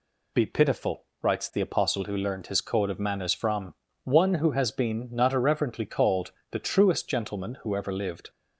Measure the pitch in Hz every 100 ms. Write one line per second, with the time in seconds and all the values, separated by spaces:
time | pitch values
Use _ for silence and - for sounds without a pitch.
0 | _ _ _ - 110 - 143 120 101 82
1 | _ _ 110 98 - - 95 - 98 101
2 | 98 101 98 95 - 98 - 113 101 95
3 | 101 101 90 - 110 107 92 - _ _
4 | - 135 190 175 156 127 123 - 117 110
5 | 123 120 127 131 127 156 139 - 107 -
6 | 117 95 90 _ _ 107 - - 202 151
7 | - 127 110 101 92 95 110 101 98 95
8 | 98 85 - _ _